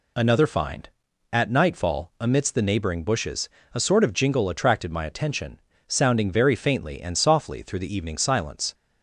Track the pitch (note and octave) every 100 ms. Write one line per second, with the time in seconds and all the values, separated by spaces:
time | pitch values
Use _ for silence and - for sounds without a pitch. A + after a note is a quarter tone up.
0 | _ - A#2 A#2 D3+ - D2 - - _
1 | _ _ _ A#2 A2 B2+ F3 F2+ F2 C#2+
2 | E2 _ A#2 C3+ C#3+ - G2+ G#2+ G2 E2+
3 | D#2+ A2 - C2 - _ _ A#2+ - G3+
4 | F3 F#2+ C3+ C3 F#2+ E2 C3 A2 E2+ D#2+
5 | D#2 - D3+ - D2 D#2+ _ _ _ -
6 | C3+ A#2 G2+ F#2+ C3 A2 D3 B2 D#2 C#2
7 | F2 F2+ D3+ D#3 - C2 - F#2+ F2+ G2
8 | E2 D#2 - B2+ D2+ - - _ _ _